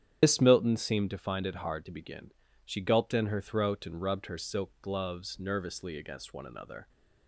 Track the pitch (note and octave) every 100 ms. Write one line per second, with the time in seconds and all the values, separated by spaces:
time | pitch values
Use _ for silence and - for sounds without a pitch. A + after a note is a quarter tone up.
0 | _ _ D3+ - B2+ B2+ A#2 A2+ - G#2+
1 | G2 F#2+ - F#2+ F#2+ F2+ F2 D#2 E2 D#2+
2 | - D2 C#2+ _ _ _ - G#2+ F#2+ A2+
3 | - A#2 G#2 G#2 - G#2+ G#2 G2+ F#2 E2
4 | F#2+ G2 - E2+ - G#2 F#2+ _ G2 G2
5 | F#2 F2 F#2 - F#2+ G2+ F2 - F#2 D2+
6 | D2+ C#2 - - C2+ A1 - A1+ - _
7 | _ _